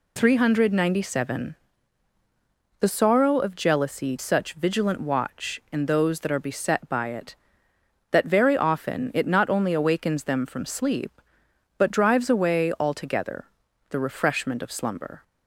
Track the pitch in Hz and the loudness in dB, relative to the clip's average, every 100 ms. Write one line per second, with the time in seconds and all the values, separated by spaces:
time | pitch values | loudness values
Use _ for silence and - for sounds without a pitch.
0 | _ - 226 254 240 226 220 196 180 185 | _ 2 4 4 4 4 4 2 2 0
1 | 190 - 127 123 120 156 _ _ _ _ | -2 -4 -2 -4 -6 -12 _ _ _ _
2 | _ _ _ _ _ _ _ _ 202 - | _ _ _ _ _ _ _ _ -2 2
3 | 214 247 277 285 202 - 170 151 143 - | 4 4 4 2 -2 -2 2 2 0 -4
4 | 135 127 - 151 - - 175 208 202 190 | -6 -6 -2 -2 -2 -4 -2 0 -2 -2
5 | 147 135 - - - - _ 151 143 151 | -2 -2 -2 -8 -12 -12 _ -4 0 2
6 | 160 160 151 143 139 - - 156 - 123 | 2 0 -4 -4 -4 -6 -2 -2 -2 -4
7 | 120 117 - - _ _ _ _ _ _ | -4 -8 -14 -20 _ _ _ _ _ _
8 | _ 165 165 185 262 277 160 156 - - | _ 0 4 2 4 2 2 0 -2 -4
9 | - 160 160 185 208 196 190 160 151 165 | -4 -2 2 2 2 0 0 2 2 0
10 | 170 151 - 131 127 131 - - 269 160 | 0 -4 -2 -4 -4 -8 -10 -4 -2 -2
11 | - _ _ _ _ _ _ _ 190 214 | -6 _ _ _ _ _ _ _ 2 4
12 | 208 247 247 226 175 170 165 - 151 143 | 4 2 2 2 2 2 0 0 -2 -2
13 | 139 113 90 - - _ _ _ _ 143 | -4 -4 -2 -10 -14 _ _ _ _ -4
14 | 135 - 156 - - 120 - - 117 98 | -4 0 0 0 -6 -6 -8 -6 -6 -6
15 | - - _ _ | -12 -16 _ _